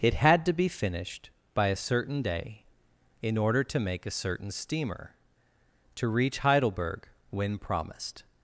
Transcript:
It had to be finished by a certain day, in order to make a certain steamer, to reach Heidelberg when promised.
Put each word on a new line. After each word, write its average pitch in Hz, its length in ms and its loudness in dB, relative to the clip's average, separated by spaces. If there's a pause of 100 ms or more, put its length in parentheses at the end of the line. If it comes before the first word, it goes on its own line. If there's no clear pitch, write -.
It 117 140 4
had 165 320 6
to 175 60 2
be 175 140 2
finished - 600 -6 (240)
by 104 140 4
a 98 80 2
certain 131 480 -2
day, 92 400 -4 (600)
in 113 140 0
order 110 280 4
to - 160 -2
make 92 260 -2
a 101 60 -4
certain 95 380 -4
steamer, - 640 -6 (840)
to 120 120 -2
reach 123 300 0
Heidelberg 104 720 2 (220)
when 101 260 -2
promised. - 680 -6 (200)